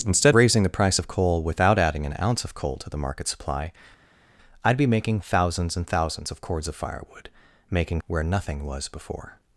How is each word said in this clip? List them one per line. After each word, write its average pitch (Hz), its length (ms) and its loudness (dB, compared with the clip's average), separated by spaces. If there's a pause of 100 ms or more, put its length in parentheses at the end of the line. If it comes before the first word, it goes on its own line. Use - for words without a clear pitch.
Instead 107 300 6
raising 117 280 6
the 92 60 2
price 95 320 2
of - 80 -6
coal 87 360 2
without 92 360 4
adding 78 260 2
an 73 160 -6
ounce 113 240 -2
of - 100 -10
coal 67 220 -4
to - 120 -14
the - 80 -8
market 69 300 -6
supply, 71 440 -6 (920)
I'd 123 140 2
be 143 80 2
making 110 360 0
thousands 87 540 0
and 87 120 -4
thousands 80 440 -2
of - 100 -14
cords 80 260 -4
of - 80 -8
firewood - 540 -12 (420)
making 85 360 0
where 80 160 -2
nothing 80 420 -4
was 69 220 -8
before. - 500 -14 (180)